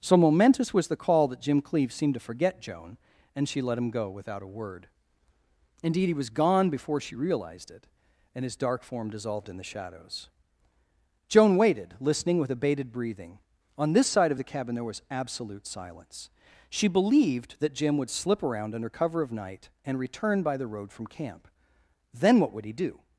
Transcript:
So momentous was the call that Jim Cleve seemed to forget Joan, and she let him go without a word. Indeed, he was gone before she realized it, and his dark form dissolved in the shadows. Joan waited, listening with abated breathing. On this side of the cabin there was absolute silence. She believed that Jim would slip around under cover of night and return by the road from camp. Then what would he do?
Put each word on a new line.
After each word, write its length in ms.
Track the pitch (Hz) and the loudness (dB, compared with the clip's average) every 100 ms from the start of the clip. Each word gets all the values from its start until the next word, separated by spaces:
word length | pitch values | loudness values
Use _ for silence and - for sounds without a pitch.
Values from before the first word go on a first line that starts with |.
So 140 | - 180 | 6 6
momentous 560 | 160 160 233 262 247 | 8 8 6 6 2
was 140 | 196 - | 0 0
the 100 | 156 | -4
call 300 | - 165 143 | 2 4 4
that 140 | 123 | 0
Jim 200 | 143 147 | 2 0
Cleve 320 | - 160 127 | 2 0 0
seemed 220 | - 151 | 0 -2
to 40 | 123 | -2
forget 420 | - 120 180 - | -8 -2 -2 -2
Joan, 360 | - 85 85 117 _ _ _ | -14 -12 -14 -18 _ _ _
and 120 | 139 143 | -6 -4
she 140 | 143 | -2
let 160 | 123 120 | -2 -2
him 140 | 120 | -2
go 180 | 117 104 | -2 -6
without 320 | 98 98 101 | -8 -10 -12
a 60 | 98 | -10
word. 400 | 104 104 87 - _ _ _ _ _ _ _ _ _ | -10 -10 -12 -20 _ _ _ _ _ _ _ _ _
Indeed, 240 | 165 165 185 | -2 0 0
he 60 | |
was 180 | 151 123 | -2 -4
gone 400 | 110 160 190 190 | 2 4 4 2
before 280 | 139 - 147 | 0 -4 -4
she 160 | - | -4
realized 540 | 113 165 143 82 87 - | -6 -2 -2 -4 -14 -18
it, 160 | 82 _ _ _ _ _ | -20 _ _ _ _ _
and 100 | 127 | -8
his 120 | 127 | -8
dark 280 | - 127 123 | -2 -2 -2
form 280 | - 120 110 | -6 -8 -6
dissolved 360 | 107 110 104 101 | -6 -6 -6 -8
in 100 | 92 | -14
the 60 | |
shadows. 640 | 92 104 90 82 87 - - _ _ _ _ _ _ _ _ _ _ | -12 -10 -12 -14 -16 -16 -18 _ _ _ _ _ _ _ _ _ _
Joan 280 | 214 214 | 6 8
waited, 380 | 185 220 123 87 - | 6 4 2 -8 -4
listening 400 | 135 151 175 175 | 0 0 0 0
with 100 | 131 | 0
abated 420 | 123 143 143 127 | 0 0 0 -4
breathing. 480 | 120 117 101 85 98 _ _ _ - | -6 -6 -8 -14 -18 _ _ _ -4
On 160 | 151 | 2
this 140 | 185 269 | 4 4
side 240 | 208 165 | 4 4
of 80 | 135 | 2
the 60 | |
cabin 300 | 131 143 120 | -4 -6 -4
there 100 | 120 | -4
was 180 | 117 104 _ | -6 -10 _
absolute 560 | 131 127 - 113 101 - | -6 -6 -8 -10 -12 -14
silence. 640 | 104 87 82 - - - _ _ _ _ | -14 -14 -16 -20 -20 -20 _ _ _ _
She 180 | - 214 | -2 2
believed 680 | 180 196 285 202 123 - - | 2 4 4 4 0 -6 -4
that 140 | 151 | -4
Jim 240 | 131 147 147 | 0 0 0
would 120 | 123 | -2
slip 320 | - 175 202 | -4 -2 0
around 320 | 151 110 107 | 0 -2 -4
under 160 | 113 113 | -6 -8
cover 300 | - 165 165 | -2 -2 0
of 100 | 139 | -4
night 360 | 113 95 95 - _ | -6 -10 -14 -20 _
and 140 | - 131 | -6 -6
return 440 | 127 - 214 196 | -6 -4 -2 0
by 140 | 156 135 | 0 -4
the 100 | 123 | -6
road 260 | 104 101 | -8 -12
from 140 | - 113 | -14 -16
camp. 400 | - 139 82 _ _ _ _ _ _ _ | -10 -12 -12 _ _ _ _ _ _ _
Then 260 | 117 180 240 | 2 6 6
what 140 | 156 | 4
would 100 | 107 | -2
he 80 | 104 | -10
do? 280 | 113 165 - _ | -6 -6 -6 _